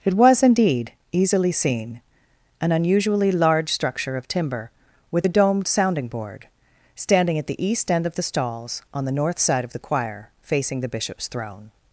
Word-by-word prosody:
It 195 Hz, -2 st, +1 dB
was, 255 Hz, +3 st, +8 dB
indeed, 220 Hz, -, +4 dB, 0.2 s
easily 185 Hz, 0 st, +2 dB
seen; 120 Hz, -7 st, -2 dB, 0.6 s
an 165 Hz, +1 st, 0 dB
unusually 200 Hz, +4 st, +2 dB
large 160 Hz, -3 st, +2 dB
structure 130 Hz, +1 st, -2 dB
of 130 Hz, -, -9 dB
timber 125 Hz, -10 st, -4 dB, 0.4 s
with 170 Hz, +3 st, +1 dB
a -, -, +4 dB
domed 195 Hz, 0 st, +3 dB
sounding 185 Hz, -, +1 dB
board, 110 Hz, -4 st, -10 dB, 0.5 s
standing 180 Hz, -5 st, +2 dB
at 150 Hz, -, -5 dB
the -, -, -6 dB
east 215 Hz, 0 st, -1 dB
end 170 Hz, 0 st, +1 dB
of 170 Hz, -, -6 dB
the 180 Hz, -, -3 dB
stalls 120 Hz, -6 st, -4 dB
on 140 Hz, -1 st, -4 dB
the 130 Hz, -, -3 dB
north 150 Hz, +5 st, -2 dB
side 125 Hz, -1 st, +2 dB
of 120 Hz, -, -15 dB
the -, -, -9 dB
choir, 115 Hz, -6 st, -5 dB
facing 135 Hz, -3 st, -2 dB
the 130 Hz, -, -4 dB
bishop's 110 Hz, -1 st, -6 dB
throne. 110 Hz, -3 st, -10 dB
160 Hz, 175 wpm, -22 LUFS, 125-190 Hz, 0.6 s, was